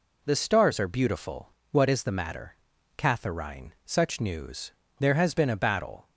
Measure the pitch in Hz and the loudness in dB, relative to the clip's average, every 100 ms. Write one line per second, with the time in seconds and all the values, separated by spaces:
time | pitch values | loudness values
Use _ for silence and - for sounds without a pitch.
0 | _ _ - 143 - 220 190 113 95 107 | _ _ -2 -2 4 6 6 4 -2 0
1 | 123 90 - 67 - _ _ 147 135 135 | 0 0 -6 -10 -14 _ _ 2 4 2
2 | - 95 82 71 - _ _ _ _ - | -2 -4 -4 -8 -14 _ _ _ _ -2
3 | 143 117 101 82 73 69 - _ - - | -2 0 -4 -6 -8 -12 -16 _ -4 0
4 | 165 - 110 80 69 65 - _ _ _ | 0 -2 -4 -4 -8 -12 -16 _ _ _
5 | 139 143 175 - 139 101 113 98 67 - | 2 2 2 2 0 2 0 0 -6 -14
6 | _ | _